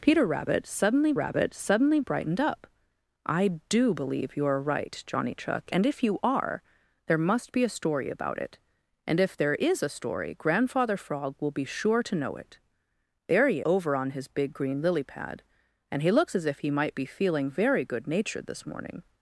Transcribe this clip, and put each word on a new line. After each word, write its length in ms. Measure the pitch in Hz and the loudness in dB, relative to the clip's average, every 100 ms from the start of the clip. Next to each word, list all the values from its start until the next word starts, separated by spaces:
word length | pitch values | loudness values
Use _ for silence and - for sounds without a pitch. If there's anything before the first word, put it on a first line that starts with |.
Peter 240 | - 320 | 6 4
Rabbit 400 | 208 139 143 - | 4 0 0 -2
suddenly 480 | - - 196 269 302 | -2 0 2 4 2
Rabbit 400 | 262 143 - - | 2 0 0 -2
suddenly 480 | - - 208 285 302 | -4 0 4 4 4
brightened 400 | 262 147 147 180 | 0 -2 0 0
up. 260 | 285 - - _ _ _ _ _ - | 0 -2 -12 _ _ _ _ _ -2
"I 340 | 160 202 160 _ | 2 2 0 _
do 260 | 220 254 | 2 4
believe 440 | 147 135 135 147 - | 2 -2 -2 -4 0
you 80 | 143 | 0
are 160 | 139 | 0
right, 420 | 143 143 - - - | 0 -2 -4 -10 -4
Johnny 280 | 131 127 | -2 -2
Chuck, 360 | - - - - | -4 -4 -6 0
and 160 | 180 240 | 2 2
if 160 | - | 2
you 160 | 220 196 | 0 2
are, 380 | 240 269 - - _ _ _ _ - | 0 0 -2 -8 _ _ _ _ -2
there 100 | 160 | 2
must 340 | 165 233 - | 2 0 0
be 120 | 247 | 0
a 80 | 240 | 0
story 400 | - 165 147 - | 0 -2 -2 -4
about 260 | - 69 - | -6 -6 -4
it, 220 | - - _ _ _ _ - | -8 -10 _ _ _ _ -2
and 120 | 165 | 2
if 160 | 190 | 2
there 200 | - 147 | 2 0
is 260 | 147 320 381 | 2 0 0
a 80 | 143 | -2
story, 460 | - 120 90 78 | -4 -6 -4 -6
Grandfather 600 | - 156 180 254 262 240 | -2 0 2 2 0 0
Frog 400 | 196 - 147 139 139 | -2 -4 -6 -6 -4
will 100 | 147 | -4
be 140 | 143 | -4
sure 380 | 135 - 214 233 | -6 -2 0 0
to 120 | 240 | 0
know 220 | 175 123 64 | -2 -4 -6
it. 220 | - - _ _ _ _ _ _ - | -14 -20 _ _ _ _ _ _ 2
There 220 | 180 277 | 4 4
he 120 | 156 - | 2 2
over 280 | 190 165 | 0 2
on 180 | 139 131 | 0 -2
his 140 | 131 135 | -6 -6
big 280 | - 139 | -2 -2
green 260 | - 135 139 | -2 -2 0
lily 240 | 170 170 | 0 0
pad, 380 | 131 - - - _ _ _ _ _ | -4 -10 -10 -10 _ _ _ _ _
and 100 | 143 | 0
he 100 | 160 | 4
looks 240 | 240 339 | 4 2
as 120 | 190 156 | 0 -2
if 140 | 143 | -2
he 100 | 151 | -2
might 240 | 143 151 | 0 0
be 100 | - | -2
feeling 460 | 131 - 190 151 135 | -8 -2 0 2 -2
very 340 | 135 240 240 | 0 0 0
good 220 | 131 117 - | -2 -6 -2
natured 400 | 170 - - - | -2 -2 -6 -8
this 180 | - | -10
morning. 380 | 151 - - - - _ | -10 -12 -12 -14 -18 _